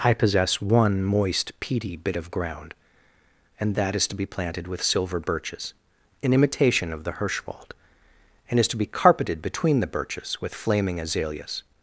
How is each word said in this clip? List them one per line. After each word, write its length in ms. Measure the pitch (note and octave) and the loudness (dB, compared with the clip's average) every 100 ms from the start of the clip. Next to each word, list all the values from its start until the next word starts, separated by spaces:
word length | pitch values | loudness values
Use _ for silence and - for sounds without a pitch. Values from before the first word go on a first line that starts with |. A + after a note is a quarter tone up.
I 100 | B2 | 4
possess 460 | A2+ G#2+ F#2+ F#2 - | 4 4 4 2 -2
one 440 | G2+ A#2 A2 G2 | 4 4 4 2
moist, 560 | F#2+ G#2 G2 F2 - - | 2 2 2 -2 -4 -10
peaty 360 | - B2 F#2+ | -4 -4 -4
bit 200 | E2+ G2 | -6 -4
of 160 | F2 E2 | -4 -4
ground, 420 | F#2+ E2+ D2+ D#2 - _ _ _ _ _ _ _ _ | -4 -4 -6 -14 -20 _ _ _ _ _ _ _ _
and 160 | G#2+ | -2
that 200 | G2+ G2 | 0 0
is 120 | G2+ - | 0 -2
to 80 | |
be 100 | G2 | -2
planted 420 | G2 - F2 E2+ E2+ | -6 -4 -4 -4 -8
with 140 | F2+ | -4
silver 380 | - G2 F#2 F2+ | 0 0 0 -2
birches 560 | D#2 E2 - - - _ _ _ _ _ | -2 -4 -4 -10 -14 _ _ _ _ _
in 100 | B2+ | 2
imitation 600 | C3 C#3 - C3 - E2 | 4 4 4 2 4 -2
of 100 | D#2 | -6
the 100 | D#2+ | -8
Hirschwald, 600 | - G2 - - - - - _ _ _ _ _ _ - | -4 -4 -4 -8 -14 -16 -20 _ _ _ _ _ _ 0
and 120 | A#2+ | 2
is 80 | A2 | 2
to 80 | A2 | 0
be 80 | |
carpeted 560 | G#2 - F#3 F3 - D#2+ | -4 6 6 6 0 -4
between 400 | D#2+ - D#3+ C#3 | -4 -2 2 2
the 60 | F2 | 2
birches 540 | D#2 C#2 - - - | -2 -6 -8 -10 -8
with 140 | F2 | -8
flaming 460 | - - G#2 F#2+ F2 | -4 0 2 2 -2
azaleas. 640 | E2 F#2 D#2 D2+ D2+ - _ _ | -2 -2 -2 -6 -10 -12 _ _